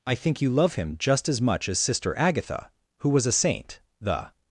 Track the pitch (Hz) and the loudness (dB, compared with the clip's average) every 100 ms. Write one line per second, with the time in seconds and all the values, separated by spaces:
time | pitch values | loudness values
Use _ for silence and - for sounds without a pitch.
0 | - 127 170 147 135 127 175 - 80 80 | -2 -2 0 0 2 4 2 0 -6 -2
1 | - 135 - 127 123 98 - 92 - 120 | 0 2 0 0 2 0 -2 -2 0 0
2 | 95 - 170 139 - 67 - _ _ _ | -2 0 0 0 -4 -8 -8 _ _ _
3 | 143 139 120 - 175 107 - - _ _ | 2 2 2 2 0 -2 -8 -20 _ _
4 | 101 67 - _ _ | -4 -4 -4 _ _